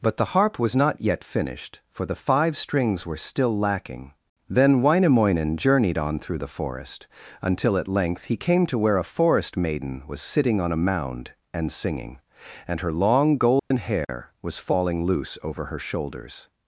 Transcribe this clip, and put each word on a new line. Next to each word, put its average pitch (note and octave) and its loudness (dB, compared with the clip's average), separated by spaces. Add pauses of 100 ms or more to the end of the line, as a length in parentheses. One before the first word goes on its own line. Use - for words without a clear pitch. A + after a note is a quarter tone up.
But A2+ 0
the - -2
harp G#3 2
was A#2 0
not C#3 2
yet F#2+ 0
finished, - -6 (120)
for - -6
the F2+ -4
five D3 0
strings A#2 -2
were D#2+ -6
still A#2+ -2
lacking. F2+ -4 (360)
Then C3 6
Wainamoinen A2+ 4
journeyed A#2+ 4
on D2+ -2
through D#2+ -6
the C2+ -4
forest, C2 -8 (340)
until F#2+ 2
at E2+ -2
length F#2 -2
he A2+ -2
came F3 2
to B2 -2
where G#2+ 4
a F2+ 2
forest D#3 0
maiden C#2 -2
was D2 -8
sitting A#2+ 0
on E2+ 0
a E2 0
mound D#2 -2 (200)
and D#2+ -2
singing, B1+ -6 (480)
and F2 -4
her E2+ -2
long B2+ 2
golden B2+ 2
hair D#2 -6 (100)
was E2+ -6
falling F2+ 0
loose E2+ 0
over D2+ -6
her D2 -8
shoulders. C#2 -8 (180)